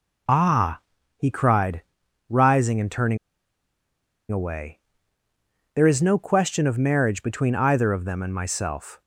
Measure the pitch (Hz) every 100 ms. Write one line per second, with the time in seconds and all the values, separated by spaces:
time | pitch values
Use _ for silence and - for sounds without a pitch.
0 | _ _ - 139 175 139 87 82 _ _
1 | _ _ 139 - 131 107 95 82 _ _
2 | _ _ _ 120 131 135 117 110 104 -
3 | 120 110 _ _ _ _ _ _ _ _
4 | _ _ - 101 87 80 76 - _ _
5 | _ _ _ _ _ _ _ - 156 135
6 | 180 202 - 196 180 - 147 120 135 143
7 | 120 98 120 - 131 117 135 139 113 98
8 | 90 92 92 95 92 - 90 71 - -